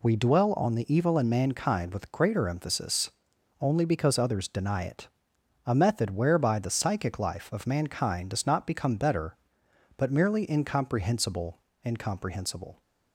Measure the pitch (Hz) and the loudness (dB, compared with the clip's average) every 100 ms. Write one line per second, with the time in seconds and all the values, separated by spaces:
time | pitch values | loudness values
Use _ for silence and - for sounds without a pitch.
0 | 117 113 120 156 208 - 120 117 117 156 | 2 4 4 6 4 2 0 -2 2 2
1 | 170 165 117 120 135 123 - 95 87 98 | 4 2 2 2 2 0 -2 0 -2 -8
2 | - - 175 214 92 87 - - - - | -10 0 2 2 -2 -4 -4 -6 -2 -4
3 | - _ _ _ _ _ 139 160 170 165 | -4 _ _ _ _ _ 0 2 2 2
4 | 147 123 123 104 - 98 98 98 90 - | 4 2 0 0 -2 -4 -2 -2 -4 -10
5 | - _ _ _ _ _ - 127 196 214 | -20 _ _ _ _ _ 0 4 4 2
6 | 101 95 135 170 120 107 90 - 175 208 | -2 0 2 4 4 2 -2 -2 -2 0
7 | - - 92 85 - 107 120 143 156 - | -4 -2 -4 -4 -8 -6 -2 -2 -2 -2
8 | 120 90 92 98 - 160 - 165 139 107 | -2 -2 -4 -4 0 0 -2 -4 -2 0
9 | 147 98 80 _ _ _ _ _ _ - | 0 0 -4 _ _ _ _ _ _ -4
10 | 135 139 196 220 196 151 143 143 127 117 | 0 2 2 0 0 -2 0 -2 0 -2
11 | 90 117 - 90 85 - _ _ 123 117 | 0 -2 -2 -4 -6 -10 _ _ -6 -4
12 | - 92 98 92 90 92 95 - _ _ | -4 -4 -6 -6 -8 -8 -14 -18 _ _
13 | _ | _